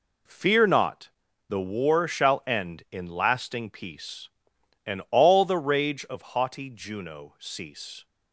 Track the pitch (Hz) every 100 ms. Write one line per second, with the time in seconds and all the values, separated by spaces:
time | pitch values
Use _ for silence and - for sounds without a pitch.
0 | _ _ _ - 180 220 214 135 87 -
1 | - _ _ _ _ 98 92 107 143 160
2 | 165 - 139 139 - 113 87 80 _ 98
3 | 87 87 104 127 - 120 110 - 92 73
4 | - - - _ _ _ _ _ - 95
5 | - 117 160 190 185 180 139 143 147 139
6 | - 131 - 123 127 - 135 110 98 107
7 | 85 73 73 _ - - 82 71 - -
8 | _ _ _